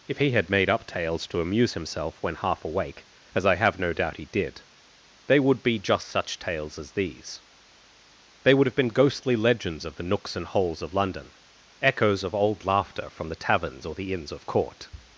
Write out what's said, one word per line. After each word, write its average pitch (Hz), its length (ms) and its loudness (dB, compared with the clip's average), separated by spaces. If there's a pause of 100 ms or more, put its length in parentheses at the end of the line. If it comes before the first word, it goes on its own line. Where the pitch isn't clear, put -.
If 143 100 -6
he 143 140 2
had 104 180 2
made 95 200 4
up 110 180 0
tales 82 400 -4
to 87 140 -2
amuse 104 320 2
himself 80 480 -6
when 85 140 -4
half 90 300 -2
awake 82 400 -6 (300)
(as 92 100 0
I 95 100 6
have 95 220 2
no 87 160 -2
doubt 82 240 -4
he 78 80 -12
did) 82 380 -4 (640)
they 135 120 4
would 135 220 2
be 117 160 0
just 98 300 -2
such - 320 -6
tales 78 400 -6
as - 140 -14
these. - 480 -6 (1000)
They 135 140 6
would 135 100 8
have 127 100 4
been 127 120 2
ghostly 131 480 2
legends 107 500 0
of 78 100 -8
the - 80 -10
nooks 95 320 -2
and 87 120 -6
holes 87 340 0
of 87 140 -8
London, 95 380 -2 (480)
echoes 107 420 2
of 92 100 -4
old 104 320 0
laughter 95 440 -2
from - 180 -10
the 80 80 -6
taverns 80 500 -2
or 80 100 -6
the 95 180 -6
Inns 80 180 -8
of - 160 -14
Court. - 420 -2 (300)